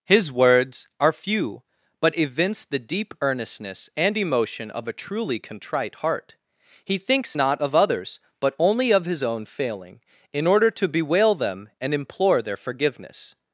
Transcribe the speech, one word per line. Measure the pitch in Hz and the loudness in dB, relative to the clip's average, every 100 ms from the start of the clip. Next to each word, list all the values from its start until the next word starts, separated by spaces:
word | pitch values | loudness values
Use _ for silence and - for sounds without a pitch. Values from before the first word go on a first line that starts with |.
His | - 208 165 | 6 4 4
words | 123 127 127 135 - - _ | 4 6 6 4 -8 -14 _
are | 151 | 2
few | 156 190 214 127 120 _ _ _ _ | 2 -4 -2 -2 -6 _ _ _ _
but | 160 165 | -2 0
evince | 147 127 185 214 | -2 0 -2 -2
the | - 139 | -6 -8
deep | 113 190 214 - | -4 -6 -6 -4
earnestness | 139 131 113 - 104 95 - | -4 -2 -6 -6 -8 -10 -10
and | - 180 214 | -2 -2 0
emotion | 185 127 110 - 110 | 0 0 0 -4 -8
of | - 117 | -8 -8
a | |
truly | - - 208 208 113 | -10 -8 -6 -4 -6
contrite | - 107 - 143 110 | -8 -16 -6 -6 -6
heart. | - 160 143 - - _ _ _ _ | -4 -4 -4 -8 -20 _ _ _ _
He | - 190 | -6 -6
thinks | - 269 - | 0 -2 0
not | 147 135 139 | 0 0 0
of | 143 | 2
others, | 151 196 107 95 - _ _ | 2 2 0 -4 -14 _ _
but | 135 - | -2 2
only | 175 233 254 | 2 2 2
of | 196 | 2
his | 170 160 | 2 -4
own | 127 113 | -2 -4
failing, | 107 - 127 104 90 - _ _ _ | -8 -6 -4 -6 -12 -20 _ _ _
in | 143 | -2
order | 160 208 226 | 2 4 4
to | - 185 | 2 -2
bewail | 165 151 175 220 | 0 0 4 4
them | 180 113 95 104 _ | 2 -2 -4 -14 _
and | 131 | -4
implore | 147 139 - 190 143 | -4 -6 0 2 2
their | 107 101 | 0 -8
forgiveness. | - 127 143 - 78 - - - _ | -8 -2 -2 -2 -14 -10 -10 -14 _